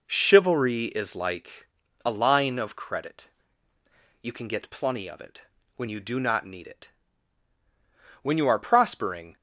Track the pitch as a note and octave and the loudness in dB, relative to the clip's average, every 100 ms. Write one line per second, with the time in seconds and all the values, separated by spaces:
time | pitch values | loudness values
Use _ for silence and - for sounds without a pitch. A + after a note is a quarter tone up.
0 | _ - - G3+ F#3 D#3+ B2+ A#2+ A#2 G#2+ | _ -2 8 8 8 2 2 0 -4 -4
1 | G2+ F#2 F2+ F2+ - - - _ _ _ | -6 -4 -4 -4 -10 -20 -20 _ _ _
2 | A#2+ G#2 B2 C#3+ C#3 B2 G#2+ - - F2 | -6 2 4 4 2 -4 -8 -10 -8 -8
3 | E2 - - _ _ _ _ _ _ _ | -8 -18 -20 _ _ _ _ _ _ _
4 | _ _ A#2 - A2+ G#2 - - C3+ B2 | _ _ -12 -8 -6 -6 -8 -6 -4 -4
5 | F#2 - - - - _ _ - A#2+ G#2+ | -8 -14 -18 -20 -20 _ _ -10 -8 -6
6 | G2 B2 B2+ A2 F#2+ F#2+ E2+ - - _ | -6 -2 0 -2 -4 -16 -16 -20 -20 _
7 | _ _ _ _ _ _ _ _ _ _ | _ _ _ _ _ _ _ _ _ _
8 | - - C3+ D#3+ C#3 G#2+ - A#3+ A#3 - | -20 -10 -2 2 4 2 4 4 4 -2
9 | G2+ F2 E2+ - | -6 -6 -12 -20